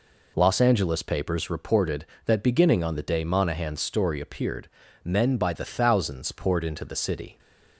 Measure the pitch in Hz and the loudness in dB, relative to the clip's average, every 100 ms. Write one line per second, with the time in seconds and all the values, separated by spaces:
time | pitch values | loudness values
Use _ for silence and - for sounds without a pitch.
0 | _ _ _ - 90 - 123 110 90 82 | _ _ _ 2 4 6 4 4 2 -2
1 | - 76 73 85 - 80 - 110 82 76 | -2 -4 -2 -4 -4 -6 0 2 2 -4
2 | - - - 107 127 123 175 101 82 76 | -8 -8 0 2 2 4 4 4 2 -4
3 | - 82 80 95 90 80 80 82 - 113 | -2 -2 0 0 0 -2 -4 -6 -4 -2
4 | 92 73 69 - 110 64 - _ - _ | -2 -2 -8 -6 -6 -6 -12 _ -20 _
5 | 87 95 123 127 90 85 - - 120 104 | -2 0 2 2 0 -2 -6 0 2 2
6 | 82 65 - - 95 90 80 78 78 80 | 0 -8 -12 -4 0 0 0 -6 -8 -6
7 | - 80 - - _ _ _ | -6 -6 -8 -16 _ _ _